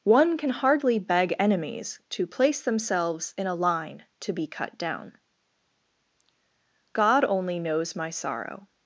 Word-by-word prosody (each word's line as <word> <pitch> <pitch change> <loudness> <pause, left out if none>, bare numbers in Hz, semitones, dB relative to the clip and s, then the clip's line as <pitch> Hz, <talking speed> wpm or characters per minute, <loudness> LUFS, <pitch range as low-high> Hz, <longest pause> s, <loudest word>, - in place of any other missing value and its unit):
One 295 +11 +6
can 300 -3 -2
hardly 260 -1 +3
beg 180 -3 +2
enemies 195 -6 0
to 370 - -2
place 285 -1 +2
themselves 185 - -1
in 195 - -3
a 185 - -1
line 175 -2 -1 0.2
to - - -4
be - - -4
cut - - -8
down. - - -5 1.8
God 225 +6 +5
only 185 -3 -1
knows 165 0 -2
my 160 0 -5
sorrow. 195 +4 -6
195 Hz, 135 wpm, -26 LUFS, 170-255 Hz, 1.8 s, One